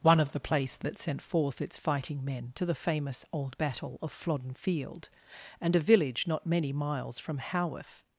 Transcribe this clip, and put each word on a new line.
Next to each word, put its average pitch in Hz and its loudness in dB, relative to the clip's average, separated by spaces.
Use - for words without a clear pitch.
one 165 8
of 143 2
the 143 -4
place 139 0
that - -4
sent 139 -4
forth 147 0
its - -6
fighting 143 -2
men 123 -4
to 180 -2
the 170 0
famous 147 -2
old 139 -4
battle 139 -4
of 151 -6
Flodden 131 -4
Field, 143 -4
and 170 4
a 170 8
village 156 4
not 160 -2
many 165 2
miles 139 -2
from 147 -4
Haworth. - -4